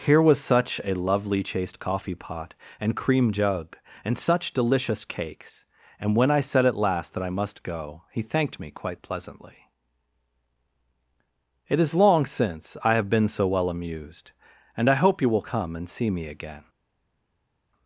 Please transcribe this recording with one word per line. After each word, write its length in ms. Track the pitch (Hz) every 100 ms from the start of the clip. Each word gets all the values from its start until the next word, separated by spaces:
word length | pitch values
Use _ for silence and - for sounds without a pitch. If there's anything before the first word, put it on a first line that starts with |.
Here 160 | - 151
was 200 | 160 135
such 400 | - 123 120 -
a 120 | 101
lovely 480 | 92 92 101 104 98
chased 380 | 95 98 92 -
coffee 360 | - 95 - 90
pot 400 | - 82 80 - - -
and 160 | 107 110
cream 380 | - 131 120
jug, 420 | 98 101 92 80 - _ - -
and 120 | 120
such 360 | - 175 -
delicious 500 | - 120 131 - 107
cakes, 640 | - - 120 - - - _ _ _ _
and 160 | 104 107
when 160 | 131
I 80 | 147
said 260 | 139 135 127
at 120 | 107
last 360 | 104 87 -
that 100 | 92
I 60 | 90
must 340 | 92 101 -
go 400 | - 82 76 78 _
he 80 | 123
thanked 400 | 107 156 151 -
me 100 | 76
quite 300 | - 92 87
pleasantly. 560 | - 87 - - 98 - _ _ _ _ _ _ _ _ _ _ _ _ _ _ _ _ _ _ _ _ _
'It 140 | 147
is 120 | 156
long 320 | 165 202 170 135
since 520 | - 110 80 - -
I 120 | 113
have 160 | 113 101
been 180 | 110 107
so 180 | - 95
well 240 | 95 90
amused, 600 | 87 85 80 76 - - _ _ _ _ -
and 120 | 120
I 60 | 135
hope 260 | 190 190
you 60 | 127
will 140 | 110
come 340 | - 113 85 82
and 140 | 87
see 200 | - 113
me 180 | 90 78
again.' 360 | 76 78 73 _ _ _ _ _ _ _ _ _ _ _ _